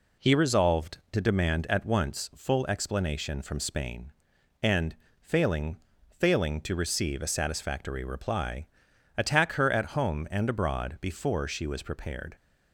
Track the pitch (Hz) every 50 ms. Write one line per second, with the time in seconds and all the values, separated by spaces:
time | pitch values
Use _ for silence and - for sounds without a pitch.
0 | _ _ _ _ - 131 139 147 160 135 120 104 90 87 82 80 78 - - -
1 | _ _ - 104 92 113 101 92 87 80 80 80 80 - 101 98 - 104 113 107
2 | 78 69 69 - - - - - - - 135 131 131 - 104 - - - 104 101
3 | 92 80 73 71 - - 76 69 - - 78 71 - - - 76 67 60 60 60
4 | 62 67 _ _ _ _ _ _ _ _ _ _ - 110 101 87 82 80 - -
5 | _ _ _ _ _ - - 165 170 110 82 73 73 80 90 - _ _ _ _
6 | _ _ _ _ - 175 180 120 87 76 76 78 - - 98 82 85 - - -
7 | - 78 69 67 78 80 - - 78 76 78 - - 73 71 69 - - 69 65
8 | 64 65 65 65 - - 113 101 71 60 60 64 - _ _ _ _ _ _ _
9 | _ _ _ - 110 - 147 151 165 165 - - 135 135 - 113 110 - - 151
10 | 139 101 76 76 78 - - 101 107 117 120 104 92 76 67 64 62 64 - -
11 | - 92 - - - 147 110 78 71 69 - - 82 73 69 65 - - 76 -
12 | - 80 67 - - - - _ _ _ _ _ _ _